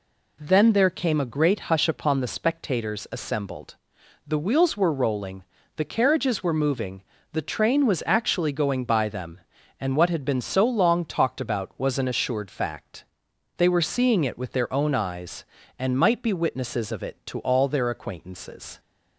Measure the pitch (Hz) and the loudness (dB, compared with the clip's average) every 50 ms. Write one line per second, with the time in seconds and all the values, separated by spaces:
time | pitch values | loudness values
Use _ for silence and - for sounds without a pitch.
0 | _ _ _ _ _ _ _ _ 151 147 185 196 214 233 202 202 190 180 - - | _ _ _ _ _ _ _ _ 0 4 4 6 6 6 6 6 4 4 2 0
1 | - 170 156 151 139 120 - 143 156 175 208 - - - 165 151 - - - - | 0 2 2 2 0 -2 0 2 2 2 2 0 0 0 0 2 2 -2 -2 0
2 | - 151 139 135 127 117 - - - 165 165 _ - - 135 120 110 107 107 101 | 0 0 2 2 0 -2 -6 -2 -2 -2 -2 _ -6 -4 -2 -2 -2 -4 -6 -6
3 | - - - 120 - - 123 107 101 92 90 76 76 - - _ _ _ _ _ | -8 -10 -10 -10 -4 -4 -2 -4 -2 -6 -8 -10 -12 -16 -20 _ _ _ _ _
4 | _ - _ _ _ 147 156 151 151 190 254 311 349 - - 214 196 170 147 135 | _ -20 _ _ _ -4 -4 -2 0 2 4 4 4 4 2 2 2 2 2 2
5 | 127 113 107 104 101 95 95 95 - _ _ _ _ _ _ - 156 _ - - | 2 0 0 -2 -4 -8 -10 -12 -16 _ _ _ _ _ _ -6 -6 _ 0 2
6 | 233 277 311 285 - 269 220 - - 175 156 156 151 147 139 120 107 92 95 95 | 2 4 2 2 2 -2 -2 0 0 0 0 2 2 0 0 -2 -4 -6 -6 -10
7 | _ _ _ _ _ _ - 156 151 - - - 214 226 262 294 285 240 180 - | _ _ _ _ _ _ -6 -6 -6 -4 -2 0 2 2 2 2 2 2 0 0
8 | - - 170 240 - - - - 165 151 139 139 147 139 135 127 123 113 117 110 | 0 0 0 0 0 -2 -2 0 -2 -2 0 0 0 0 0 -2 0 0 2 2
9 | 110 107 98 98 87 82 82 92 _ _ _ _ _ _ _ _ 135 135 131 143 | 2 0 -4 -6 -8 -8 -12 -16 _ _ _ _ _ _ _ _ -4 -2 2 2
10 | 170 165 170 156 135 143 135 127 117 - - 190 208 254 247 214 185 170 170 175 | 2 2 2 -2 -2 0 -2 -2 -2 0 2 2 2 2 2 2 2 2 2 2
11 | 165 - - - 135 127 _ - 123 107 107 98 95 - _ - 127 135 120 135 | -2 -4 0 0 0 0 _ -6 -4 -2 -2 -4 -4 -8 _ -2 -2 -2 0 0
12 | 127 127 123 - - - 120 107 104 - - - 107 82 78 76 _ _ - - | -2 -2 -2 -4 -4 -4 -4 -4 -6 -8 -4 -4 -4 -4 -4 -10 _ _ -20 -20
13 | _ _ _ _ _ _ _ _ _ _ _ - 175 180 175 175 165 - - 240 | _ _ _ _ _ _ _ _ _ _ _ 0 2 2 2 2 0 0 0 0
14 | 247 254 233 185 151 120 - - 127 - - 131 120 - 127 139 151 151 143 117 | 2 2 4 2 2 0 -2 -6 -8 -4 -2 -2 -2 0 0 0 0 0 0 0
15 | 101 90 90 90 90 87 - - - _ _ - - _ _ - 127 131 127 131 | -2 -2 -4 -8 -10 -10 -12 -16 -18 _ _ -20 -20 _ _ -6 -2 -2 2 4
16 | 156 202 240 247 - 226 196 165 165 165 - 131 127 - - 131 110 - 113 92 | 4 2 2 0 -2 -2 0 0 -2 -2 -2 -4 -6 -4 -4 -4 -4 -4 -6 -6
17 | 101 87 - _ _ - - 120 - 127 127 131 139 135 139 135 123 120 120 _ | -6 -10 -10 _ _ -10 -10 -6 -2 0 2 2 2 0 0 -2 -2 -2 -4 _
18 | - 117 92 82 _ 92 92 - - - - - - - - - _ _ _ _ | -8 -8 -8 -8 _ -12 -12 -12 -12 -14 -14 -14 -14 -16 -16 -18 _ _ _ _
19 | _ _ _ | _ _ _